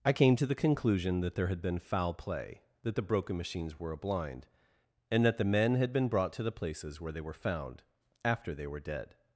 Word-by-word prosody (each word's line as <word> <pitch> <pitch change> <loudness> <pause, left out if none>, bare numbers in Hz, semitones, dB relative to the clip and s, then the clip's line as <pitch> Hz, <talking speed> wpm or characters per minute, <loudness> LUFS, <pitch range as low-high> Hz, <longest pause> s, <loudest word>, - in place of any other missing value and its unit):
I 140 - +6
came 135 -3 +7
to 140 - +2
the 140 0 0
conclusion 100 - +3
that 90 0 -2
there 90 -2 +1
had 90 -3 -3
been 90 -1 -1
foul 90 -1 -1
play, - - -7 0.2
that 115 -3 -2
the - - +1
broken 100 -2 0
machines 85 -2 -5
were 85 -2 -5
a 80 - -6
blind, 75 -7 -4 0.6
and 115 +1 +5
that 115 0 +5
the 110 - +3
men 105 +4 +5
had 125 0 +3
been 130 -1 +3
brought 95 -7 +1
to 115 - -5
the 115 - 0
places 75 -6 -7
where 80 -1 -6
they 80 +1 -7
were 80 0 -8
found 70 -10 -5 0.4
after 115 -4 0
they 75 0 -8
were 75 +1 -7
dead. 70 - -8
95 Hz, 230 wpm, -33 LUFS, 80-115 Hz, 0.6 s, came